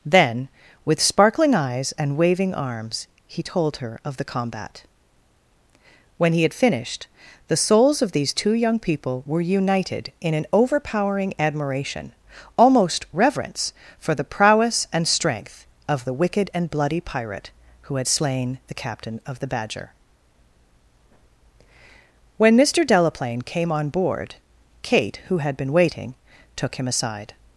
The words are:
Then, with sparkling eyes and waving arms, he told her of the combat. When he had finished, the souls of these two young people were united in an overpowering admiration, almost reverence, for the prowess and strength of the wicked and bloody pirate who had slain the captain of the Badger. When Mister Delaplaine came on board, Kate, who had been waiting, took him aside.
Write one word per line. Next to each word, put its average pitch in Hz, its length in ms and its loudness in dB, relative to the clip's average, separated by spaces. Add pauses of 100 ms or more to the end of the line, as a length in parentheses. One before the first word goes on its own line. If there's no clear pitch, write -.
Then, 135 440 4 (340)
with 156 180 0
sparkling 262 520 4
eyes 135 440 0
and 143 200 -2
waving 180 360 2
arms, 113 540 -8 (200)
he - 160 -8
told 156 360 -2
her 113 260 -10
of 139 120 -8
the 143 80 -6
combat. 113 600 -8 (1300)
When 170 140 2
he 165 100 2
had 156 120 0
finished, 156 540 -2 (400)
the 165 80 0
souls 254 460 4
of 196 100 -2
these 143 220 -2
two - 180 -2
young 226 280 0
people 135 460 -4
were 160 160 -2
united 190 800 -2
in 160 140 -2
an 156 180 -2
overpowering 202 840 0
admiration, 139 760 -4 (440)
almost 233 540 4
reverence, 165 600 -2 (260)
for - 160 -2
the 147 100 -4
prowess 220 680 4
and 170 160 0
strength - 560 -4 (240)
of 147 180 -2
the 131 80 -4
wicked 180 400 0
and 175 160 -2
bloody 147 300 -2
pirate 113 500 -8 (320)
who 139 140 -8
had 127 120 -2
slain 131 640 -2
the - 60 -14
captain 113 520 -10
of 131 140 -10
the 139 80 -6
Badger. 110 460 -8 (2500)
When 226 200 6
Mister 302 280 4
Delaplaine 151 600 2
came 170 280 -4
on 151 180 -2
board, 143 460 -4 (480)
Kate, 127 440 0
who 185 100 -2
had 143 200 -4
been 135 140 -4
waiting, 143 420 0 (420)
took - 200 -4
him 131 120 -4
aside. 107 460 -6 (220)